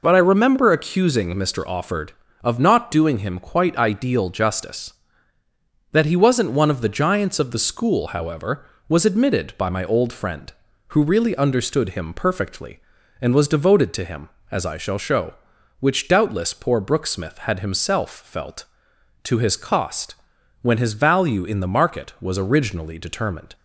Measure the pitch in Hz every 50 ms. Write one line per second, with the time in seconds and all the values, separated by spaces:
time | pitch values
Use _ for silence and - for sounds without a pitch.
0 | - 160 180 185 175 185 196 202 233 262 269 262 262 220 170 - - - - 190
1 | 185 170 131 117 92 85 87 98 95 - - - - - 90 87 - - 92 80
2 | 76 - - _ _ _ _ _ - 120 117 120 135 185 226 233 233 - - 156
3 | 156 156 135 104 98 98 90 90 - - - 170 185 175 - - 120 110 104 -
4 | 127 123 123 120 95 90 90 - 110 110 - - - - - - - - _ _
5 | _ _ _ _ _ _ _ _ _ _ _ _ _ _ _ _ _ _ - 156
6 | 151 151 175 175 196 240 254 240 202 135 123 143 151 151 147 123 113 104 101 -
7 | 143 165 202 208 202 185 - - 143 127 113 113 - - - - 233 233 180 101
8 | 76 - - 85 82 85 85 80 82 95 139 139 - - _ _ _ - 156 170
9 | - 214 180 220 254 285 202 120 76 - - - 98 90 90 92 92 85 110 117
10 | 123 117 - - - 92 80 71 73 - - _ _ _ _ _ _ _ - 151
11 | 147 151 190 220 233 233 - - 143 143 127 127 117 - - 143 117 95 - 95
12 | 82 80 85 - - 185 180 - 95 - - - 71 58 - _ _ _ _ _
13 | _ _ _ _ 127 120 123 143 147 143 156 147 143 185 202 190 131 - - -
14 | 90 82 85 71 73 - _ _ _ _ - 98 87 85 78 - - - 98 101
15 | - - 147 117 82 80 - _ _ _ _ _ _ _ _ _ - 139 135 -
16 | - - 175 202 226 - - 90 85 - - _ - 131 123 113 98 98 147 156
17 | - - - - 82 78 - - - - 107 92 101 101 95 - - - 196 165
18 | - - - - _ - - 85 67 67 - - - _ _ _ _ _ _ _
19 | _ _ _ _ _ - 127 113 117 104 - - - - 214 170 101 - - -
20 | - - - _ _ _ _ _ _ _ _ _ - 120 117 113 123 113 107 107
21 | 139 151 175 190 185 156 110 95 90 90 107 101 92 90 95 127 165 170 - -
22 | 69 - - _ - 92 92 98 95 98 131 156 135 104 90 85 80 80 82 82
23 | 82 85 - - 117 104 87 76 - - - _